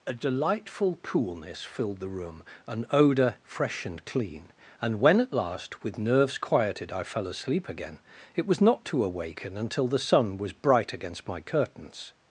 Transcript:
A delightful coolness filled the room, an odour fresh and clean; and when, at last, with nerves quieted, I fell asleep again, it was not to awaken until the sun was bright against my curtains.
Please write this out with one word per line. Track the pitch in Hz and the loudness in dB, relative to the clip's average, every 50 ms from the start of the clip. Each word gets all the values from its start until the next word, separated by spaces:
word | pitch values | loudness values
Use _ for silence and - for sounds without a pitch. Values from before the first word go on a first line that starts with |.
| _ | _
A | 139 127 | -8 -6
delightful | 120 - 139 127 131 147 170 208 220 214 - - - 208 185 180 - - | -2 -2 0 0 2 2 0 0 -2 -4 -14 -4 0 0 0 0 -2 -8
coolness | - - 170 117 92 85 82 78 90 85 - - | 0 0 0 0 0 -4 -8 -10 -12 -12 -12 -12
filled | - - - 120 101 101 95 | -12 -4 -4 -4 -4 -4 -6
the | 95 95 | -8 -8
room, | 95 95 87 85 80 80 - - - - _ | -6 -6 -8 -8 -12 -14 -18 -20 -20 -18 _
an | - 117 110 117 - | -8 -6 -6 -4 2
odour | - 143 151 143 139 135 131 123 - - _ | 4 6 6 6 6 4 4 2 2 -4 _
fresh | - - - 147 123 - - - | -16 -6 -4 -4 -4 -4 -6 -8
and | 98 85 82 _ | -8 -8 -8 _
clean; | - - 135 110 90 76 78 87 - - _ - - - _ | -4 -2 -2 -2 -2 -8 -14 -16 -18 -20 _ -20 -20 -10 _
and | 113 117 110 101 | -4 -2 0 6
when, | 110 151 185 226 | 6 6 6 6
at | 254 262 | 2 2
last, | - 123 95 87 90 - - - - - - | 0 -2 -2 -2 -6 -8 -10 -12 -14 -6 -6
with | 110 98 - | -6 -4 -2
nerves | 107 113 123 135 139 135 - - | 0 2 4 4 4 2 0 -6
quieted, | - - 160 131 110 101 92 - - - | -2 2 2 2 2 2 -2 -4 -8 -6
I | 95 92 87 | -6 -6 -6
fell | - - 113 98 | -4 -4 -4 -4
asleep | 90 85 - - 131 135 185 - - | -4 -6 -6 -2 -2 -2 -2 -2 -4
again, | 82 - 78 78 78 - _ - - - - - _ | -8 -8 -10 -10 -12 -16 _ -20 -20 -20 -20 -6 _
it | - 165 | -4 0
was | 190 180 - | 0 2 6
not | 196 220 240 - _ | 6 6 6 4 _
to | - - 135 107 | -2 0 0 0
awaken | 95 90 87 85 82 82 - - 101 95 | 0 -2 -4 -6 -8 -8 -10 -10 -8 -6
until | 104 113 110 - 147 131 | -4 -4 -2 0 0 0
the | 123 135 131 | 0 0 -2
sun | - - - 147 120 101 95 | 4 6 6 6 6 2 -2
was | 95 104 95 - | -4 -6 -6 -6
bright | _ - 143 131 120 104 - | _ 4 6 6 6 4 0
against | - 87 95 87 87 - _ | -6 -8 -8 -8 -10 -8 _
my | - 92 82 | -8 -8 -8
curtains. | - - - 156 123 - _ - - - - - - - _ _ _ _ | -6 -2 0 0 0 0 _ -16 -18 -16 -16 -16 -18 -18 _ _ _ _